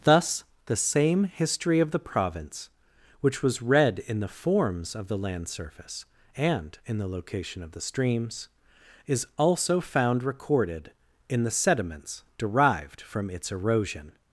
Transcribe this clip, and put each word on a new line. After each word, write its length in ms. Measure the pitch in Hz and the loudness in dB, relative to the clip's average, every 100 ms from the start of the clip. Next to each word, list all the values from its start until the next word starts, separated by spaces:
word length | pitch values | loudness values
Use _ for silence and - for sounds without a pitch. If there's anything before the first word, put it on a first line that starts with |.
Thus 420 | - 160 - - - _ | 8 6 6 -6 -8 _
the 100 | - | -4
same 500 | 110 - 147 151 180 | -2 2 2 4 2
history 540 | 196 - 160 - 175 165 | 0 -2 -2 -2 2 4
of 120 | 156 | 4
the 80 | 160 | 0
province 680 | - - 92 82 76 - - _ _ _ _ _ | -2 0 0 -4 -12 -14 -16 _ _ _ _ _
which 220 | 139 131 | 0 2
was 180 | 139 120 | -2 0
read 380 | 117 143 139 98 - | 4 6 4 2 -4
in 120 | 107 | -4
the 80 | 101 | -4
forms 680 | - 165 202 127 87 82 | -4 0 2 2 -2 -8
of 120 | 110 98 | -10 -6
the 100 | 101 | -4
land 300 | 98 90 85 | -2 -4 -6
surface 580 | - 80 - - - - _ _ - | -10 -12 -14 -16 -16 -16 _ _ -4
and 400 | 160 131 76 - | -2 -2 -6 -14
in 140 | - 107 | -6 -4
the 80 | 98 | -4
location 540 | 92 - 101 85 95 | -6 -6 -6 -6 -10
of 100 | 82 | -12
the 80 | 82 | -10
streams 680 | - - 127 117 117 - - _ _ _ - - - | -8 -2 0 0 -2 -10 -16 _ _ _ -20 -18 -4
is 200 | 123 - - | -4 -2 2
also 440 | 156 175 - 175 | 2 2 2 0
found 420 | - 139 123 123 | 0 0 2 2
recorded 680 | 127 135 - 143 92 82 76 _ _ _ - | -2 -6 0 2 2 -2 -12 _ _ _ -4
in 140 | 123 | 0
the 80 | 117 | 0
sediments 720 | - - 147 87 76 - - _ - | 0 2 2 -2 -8 -14 -16 _ -6
derived 640 | 107 113 143 87 - - | -2 4 4 2 -8 -20
from 280 | - 110 101 | -8 -6 -4
its 220 | 90 - | -6 -8
erosion. 640 | 95 104 113 101 80 73 _ _ | -2 2 2 0 -8 -16 _ _